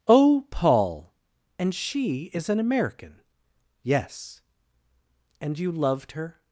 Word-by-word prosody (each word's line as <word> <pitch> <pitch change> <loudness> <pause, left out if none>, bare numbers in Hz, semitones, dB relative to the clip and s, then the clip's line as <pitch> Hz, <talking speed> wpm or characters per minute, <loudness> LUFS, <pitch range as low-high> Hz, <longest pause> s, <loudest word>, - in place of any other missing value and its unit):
"Oh, 275 +4 +7
Paul! - - +1 0.4
And 185 +1 -1
she 185 - -4
is 170 -2 -6
an 210 0 +1
American?" 225 - -2 0.6
"Yes." - - -3 1.0
"And 150 +1 -6
you 180 0 -3
loved 135 -4 -2
her?" 160 +2 -10
180 Hz, 110 wpm, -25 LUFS, 155-235 Hz, 1.0 s, Oh